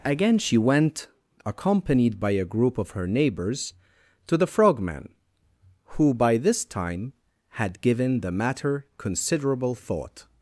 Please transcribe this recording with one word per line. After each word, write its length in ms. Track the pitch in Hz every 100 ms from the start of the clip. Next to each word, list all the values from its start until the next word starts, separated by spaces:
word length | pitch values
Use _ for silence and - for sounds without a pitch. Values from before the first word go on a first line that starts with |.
Again 360 | 135 143 208 226
she 180 | - 117
went, 500 | 117 143 156 - - _ _ _
accompanied 720 | 107 - 185 202 - 131 120 101
by 120 | 104
a 140 | 101
group 320 | 90 107 123 117
of 140 | 95
her 160 | 101 90
neighbors, 680 | 117 147 87 90 139 - _ _ _ _ _ -
to 100 | 165
the 100 | 180
Frogman, 640 | - 214 123 92 71 - _ _ _ _ _ _ _ _ -
who 180 | 151
by 240 | 120 120 117
this 280 | 165 240 -
time 480 | 101 87 87 123 _ _ _ _
had 300 | - 101 90
given 380 | 123 120 127 127
the 120 | 92
matter 540 | 90 120 135 143 143 - -
considerable 760 | 101 90 - 165 139 131 127
thought. 540 | 120 - 87 62 - - _